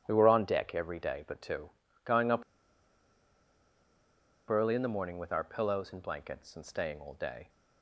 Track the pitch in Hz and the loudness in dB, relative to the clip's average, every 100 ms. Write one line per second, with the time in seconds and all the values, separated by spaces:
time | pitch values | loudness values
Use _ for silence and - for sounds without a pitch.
0 | - 107 110 113 98 - - 85 85 85 | 2 8 8 8 4 0 0 -4 -4 -4
1 | 78 69 73 - - 73 76 _ _ _ | -4 -6 -8 -12 -6 -6 -6 _ _ _
2 | - 117 120 117 - _ _ _ _ _ | 0 2 2 0 -4 _ _ _ _ _
3 | _ _ _ _ _ _ _ _ _ _ | _ _ _ _ _ _ _ _ _ _
4 | _ _ _ _ - 107 113 120 127 104 | _ _ _ _ -2 2 2 0 -2 -4
5 | 90 87 87 82 - - 104 98 95 92 | -4 -6 -4 -4 -4 -4 -2 -2 -4 -10
6 | 92 73 - 69 - 82 78 - 82 73 | -8 -8 -8 -12 -12 -16 -10 -6 -6 -6
7 | 73 71 71 60 - _ _ _ | -14 -10 -10 -10 -18 _ _ _